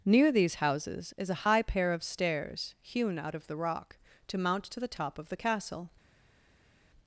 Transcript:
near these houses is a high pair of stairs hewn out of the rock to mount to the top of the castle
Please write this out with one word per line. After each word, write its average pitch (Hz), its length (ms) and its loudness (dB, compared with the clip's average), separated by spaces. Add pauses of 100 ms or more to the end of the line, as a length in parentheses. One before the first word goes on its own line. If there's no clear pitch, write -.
near 262 280 8
these 190 240 4
houses - 600 -2
is 185 140 -6
a - 160 -4
high 220 180 6
pair 180 320 0
of 165 120 -4
stairs - 760 -4
hewn 214 380 -2
out 156 160 -6
of 156 140 -12
the 151 80 -6
rock 165 400 -4 (320)
to - 80 -4
mount 185 280 0
to - 140 -12
the 240 80 -4
top 151 320 -6
of 151 100 -12
the 190 80 -6
castle 185 540 -4 (1160)